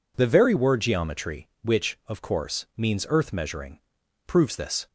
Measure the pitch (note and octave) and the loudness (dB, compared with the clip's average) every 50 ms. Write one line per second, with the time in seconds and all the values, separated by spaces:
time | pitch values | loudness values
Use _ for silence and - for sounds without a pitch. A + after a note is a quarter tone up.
0 | _ _ _ - B2+ A#2 B2+ F3+ A#3+ C#4 G#3+ C3+ B2 C3+ C3+ A#2 - A#2 G#2 F2+ | _ _ _ 0 0 6 6 6 6 6 4 2 2 2 2 2 0 0 0 0
1 | E2 D#2+ D2 - - F2 D2+ C2 - _ _ _ - A2 A2+ G#2+ - - - _ | 0 -2 -4 -6 -8 -8 -8 -10 -12 _ _ _ 0 0 0 2 0 -2 -8 _
2 | _ - A2 - - - G#2 E2 C#2+ C#2+ - - - _ _ - A2+ A2 G#2+ F#2+ | _ -12 -12 -12 -4 -4 -2 -2 -2 -4 -8 -10 -10 _ _ -4 -2 -2 -2 -2
3 | - - D3 D#3+ D3+ - - F2+ D#2 D2 - D2+ C#2 C#2 D#2+ _ _ _ _ _ | -2 0 0 0 0 0 -4 -6 -4 -6 -6 -10 -10 -12 -16 _ _ _ _ _
4 | _ _ _ _ _ - - F3+ D#3 A#2 - - D2+ - - - - _ | _ _ _ _ _ 2 2 4 4 4 0 -8 -8 -6 -6 -8 -8 _